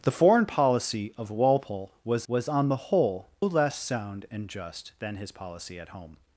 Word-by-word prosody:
The - - +2
foreign 210 +6 +6
policy 120 - +1
of 115 -2 -10
Walpole 110 -4 +1
was 115 0 -2
was, 120 +2 -2
on 140 -2 +1
the 135 -1 -3
whole, 95 -1 +1
less 155 -8 +1
sound 100 -5 -6
and 105 -3 -10
just 85 -4 -11
than 105 -1 -7
his 100 0 -11
policy 90 -2 -13
at 80 - -15
home. 80 -6 -17
110 Hz, 180 wpm, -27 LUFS, 100-135 Hz, -, foreign